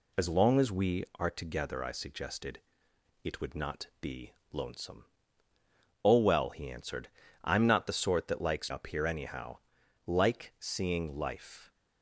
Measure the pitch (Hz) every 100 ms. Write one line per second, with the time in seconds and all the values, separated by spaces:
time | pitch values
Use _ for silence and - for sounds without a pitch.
0 | _ - 87 85 110 131 127 92 95 90
1 | - - 87 - 82 78 71 65 64 -
2 | - - 67 - 67 67 _ _ _ _
3 | _ _ 80 - 71 78 71 - - _
4 | 69 64 60 _ _ - - - - -
5 | - _ _ _ _ _ _ _ _ _
6 | 101 120 104 80 60 - 69 60 - 64
7 | - _ - _ - 98 117 104 - -
8 | 98 85 - - 82 78 - 67 - 76
9 | 78 80 69 - 60 60 _ _ _ _
10 | - 87 104 120 - _ - - 92 87
11 | 80 71 71 - - - - _ _ _